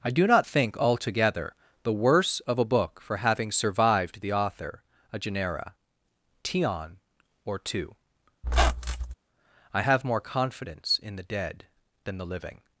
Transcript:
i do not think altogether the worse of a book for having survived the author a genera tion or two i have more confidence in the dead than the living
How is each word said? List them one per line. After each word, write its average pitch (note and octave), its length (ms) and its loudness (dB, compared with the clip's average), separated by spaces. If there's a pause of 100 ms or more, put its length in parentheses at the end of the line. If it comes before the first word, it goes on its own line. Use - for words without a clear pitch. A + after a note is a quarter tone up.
i B2 60 -2
do D3 160 4
not A3+ 220 4
think B2 320 0
altogether A2 760 0 (280)
the A#2 80 0
worse B2+ 500 4
of A#2+ 160 -2
a B2 80 4
book A2 360 0
for G#2+ 160 -6
having A2 340 0
survived G2+ 680 2
the G2+ 120 -2
author G2+ 500 -4 (280)
a A2 80 -8
genera F#2+ 540 -4 (720)
tion F#2+ 540 -2 (460)
or G2 140 -4
two - 360 -6 (1800)
i G2 120 -2
have C3 240 2
more A#2 160 0
confidence - 840 -4
in G2+ 140 -10
the F#2 80 -10
dead F#2 400 -6 (400)
than F#2+ 140 -6
the F2+ 80 -8
living F2 340 -8 (200)